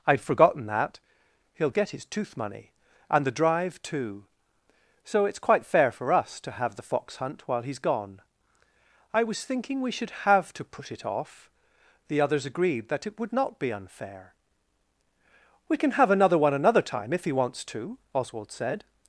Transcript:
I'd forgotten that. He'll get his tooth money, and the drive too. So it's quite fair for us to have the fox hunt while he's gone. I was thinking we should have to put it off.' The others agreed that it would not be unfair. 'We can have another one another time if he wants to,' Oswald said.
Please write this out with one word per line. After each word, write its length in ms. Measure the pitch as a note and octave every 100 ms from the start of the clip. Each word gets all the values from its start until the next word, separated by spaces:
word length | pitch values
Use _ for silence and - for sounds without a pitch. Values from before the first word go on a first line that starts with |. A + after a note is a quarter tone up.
| -
I'd 140 | C#3+
forgotten 440 | - C#3+ D#3+ - G#2+
that. 320 | G#2+ C#3+ - _ _ _ _ _
He'll 160 | _ D3+
get 220 | G#3 G3+
his 140 | C#3
tooth 300 | - G#3+ G#3
money, 360 | - G#2 G#2 - _ _ _ _
and 160 | D3
the 60 | C3
drive 500 | A#2 D#3+ E3 F3+ -
too. 420 | - D3+ A#2 G2+ G2 _ _ _ _ _ _ _
So 220 | - G#3+
it's 140 | G3+ -
quite 260 | - G#3
fair 260 | - F3 C3+
for 200 | - C3
us 280 | E3+ - -
to 100 | -
have 240 | A2 A#2+
the 80 | G#2
fox 340 | - B2 - -
hunt 260 | C3 -
while 160 | - B2
he's 180 | B2 C3
gone. 420 | F3 B2 G2+ G2 _ _ _ _ _ _ _ _ _
I 100 | A3
was 200 | A#3 G#3
thinking 380 | - B3+ - C4+
we 100 | B3+
should 200 | - A#3 -
have 280 | G3+ G3 -
to 100 | -
put 280 | - - -
it 140 | A#2
off.' 440 | A2+ G#2 D3+ - - _ _ _ _ _ _
The 140 | D3
others 240 | C#3+ D3
agreed 440 | C3+ E3+ F3+ B2 G#2+
that 180 | C#3+ G#3+
it 100 | -
would 160 | A#3
not 280 | B3 - -
be 120 | C3
unfair. 600 | G#2 F#2+ - G2+ G2 F#2 _ _ _ _ _ _ _ _ _ _ _ _ _ _
'We 100 | D#4
can 140 | D4
have 180 | B3+ A#3+
another 300 | G3 F#3+ E3+
one 140 | D3
another 280 | C#3 F3+ A#3
time 320 | - A2+ G#2+
if 120 | F3 E3+
he 60 |
wants 320 | C3 B2 - -
to,' 320 | A2 C#3 B3+ _
Oswald 380 | C3+ A#2+ A#2 G#2
said. 320 | - A#2+ G#3 - _